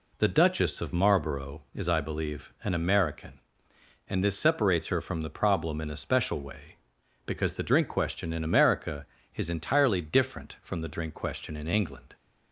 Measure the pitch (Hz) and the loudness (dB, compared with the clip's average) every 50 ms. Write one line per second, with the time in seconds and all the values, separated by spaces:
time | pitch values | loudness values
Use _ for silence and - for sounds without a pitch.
0 | _ _ _ _ 107 98 90 147 175 185 180 - 92 82 - - 87 76 80 85 | _ _ _ _ 0 2 4 4 4 4 4 2 0 0 0 -4 -4 -2 0 4
1 | 95 104 101 87 73 76 71 69 69 69 71 71 - _ _ - 92 87 82 78 | 4 4 4 4 2 0 -2 -2 -4 -6 -10 -12 -14 _ _ -4 0 0 0 0
2 | 73 73 78 78 80 76 73 71 - - _ _ - 104 90 85 82 87 98 101 | 0 -2 -4 -2 -2 -2 -4 -6 -10 -16 _ _ -4 -2 -2 0 2 2 4 2
3 | 90 78 71 - - - 67 - _ _ _ _ _ _ _ _ _ _ _ _ | 2 0 -2 -8 -14 -18 -18 -18 _ _ _ _ _ _ _ _ _ _ _ _
4 | _ - 98 92 92 101 98 - - 160 160 - 113 98 90 82 - - 95 85 | _ -2 0 2 2 2 0 2 2 2 2 4 2 4 4 2 0 0 -2 -2
5 | - - 90 80 78 78 - - - 104 98 85 82 82 76 78 78 78 76 - | -2 -2 -4 -4 -4 -6 -2 0 2 2 2 2 0 -2 -2 -2 -4 -4 -6 -8
6 | - _ 127 127 - - 92 73 69 69 - 69 73 76 - _ _ _ _ _ | -2 _ 0 0 2 0 -4 -4 -4 -8 -12 -14 -16 -20 -20 _ _ _ _ _
7 | _ _ _ _ _ - 98 - 98 87 - - 82 - 123 160 160 - - - | _ _ _ _ _ -8 -2 0 0 -2 0 -2 0 2 2 2 2 0 0 -2
8 | 82 76 - - - 80 82 82 80 80 92 131 151 131 98 - - - 76 71 | -2 -2 -4 -6 -4 -4 -2 -2 0 2 4 4 4 4 2 0 -4 -6 -6 -6
9 | - _ _ _ _ _ _ - 98 80 85 82 - - 131 143 143 123 101 90 | -10 _ _ _ _ _ _ -6 -4 -2 -4 -4 -2 0 2 2 4 4 2 0
10 | 80 78 - 131 123 - - - 67 - - - _ - 95 85 80 78 - 85 | -2 2 2 2 2 2 -6 -14 -14 -14 -18 -20 _ -6 -4 -4 -4 -4 -4 -4
11 | 82 80 - - - 80 69 - - - 78 76 76 80 92 107 98 71 69 - | -6 -6 -6 -6 -6 -6 -6 -6 -8 -8 -8 -6 -2 0 0 0 0 -2 -6 -14
12 | - - - _ _ _ _ _ _ _ | -16 -20 -20 _ _ _ _ _ _ _